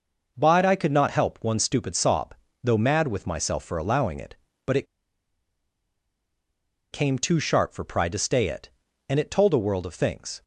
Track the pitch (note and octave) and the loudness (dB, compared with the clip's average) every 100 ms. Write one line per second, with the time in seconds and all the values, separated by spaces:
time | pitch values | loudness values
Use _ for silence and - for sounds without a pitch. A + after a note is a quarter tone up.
0 | _ _ _ - D3+ F3 F#3+ F#3+ D#3 C#3+ | _ _ _ 2 4 6 4 2 2 2
1 | C#3 - G2+ - A2+ A2 - B2+ F#2+ - | 2 2 -2 -2 -2 -2 0 -2 -2 -2
2 | C#3+ F2 - - _ _ A#2+ A2 A#2+ D#3 | 0 0 -2 -14 _ _ 0 2 2 2
3 | D3+ G2 - D#2+ - D#2 - E2+ E2 C3 | 0 -4 -4 -4 -2 -4 -4 -6 0 0
4 | A2 C#2+ G1+ - _ _ - C3 - _ | 0 -4 -12 -18 _ _ -4 -4 -4 _
5 | _ _ _ _ _ _ _ _ _ _ | _ _ _ _ _ _ _ _ _ _
6 | _ _ _ _ _ _ _ _ _ - | _ _ _ _ _ _ _ _ _ -4
7 | C#3+ C3 - E3+ - C3+ F2+ - E2 G#2 | -2 -2 0 -2 2 0 0 -4 -6 -2
8 | F2 G2 - C3 F#2 - - _ _ _ | -2 -2 -2 0 0 -4 -14 _ _ _
9 | - C#3 - - G3+ C#3+ G2+ F#2+ F2 - | -4 -4 0 2 4 2 0 -2 -6 -4
10 | B2 A#1+ - - | -4 -4 -14 -14